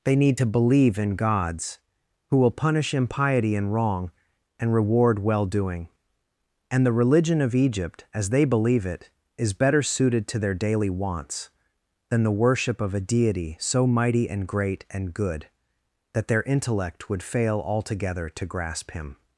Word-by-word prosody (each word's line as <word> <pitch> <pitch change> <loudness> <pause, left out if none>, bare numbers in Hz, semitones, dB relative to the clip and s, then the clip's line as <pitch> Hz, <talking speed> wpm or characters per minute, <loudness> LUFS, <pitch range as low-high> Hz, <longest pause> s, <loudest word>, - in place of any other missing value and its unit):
They 135 - +3
need 140 -2 +4
to 130 -1 +2
believe 120 0 +4
in 105 -2 -2
gods 95 -7 -2 0.5
who 135 - +4
will 125 -2 +5
punish 155 0 0
impiety 125 -3 +1
and 100 0 -2
wrong 100 -6 -1 0.5
and 115 0 0
reward 115 0 +4
well 105 0 +1
doing; 90 -3 -4 0.8
and 130 0 +3
the 120 - +3
religion 155 +7 +4
of 125 -3 0
Egypt, 115 - 0
as 105 -3 -3
they 140 +6 +4
believe 120 -3 +2
it, 90 -2 -8 0.3
is 110 -4 -1
better 140 +7 +3
suited 120 -3 +1
to 115 - -3
their 100 -2 -1
daily 105 +1 -1
wants 90 -5 -6 0.6
than 115 -1 +2
the 105 -2 +1
worship 125 0 +2
of 100 -1 -3
a 100 - -1
deity 95 -6 0
so 130 -1 +2
mighty 120 -1 +2
and 100 -2 -5
great 100 -1 -3
and 95 -3 -7
good 85 -6 -5 0.7
that 110 -3 -3
their 110 -2 +2
intellect 115 -11 -3
would 100 -4 -4
fail 110 -3 -1
altogether 95 -5 -4
to 85 - -9
grasp 85 -3 -7
him." 75 -3 -12
110 Hz, 165 wpm, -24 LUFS, 95-125 Hz, 0.8 s, will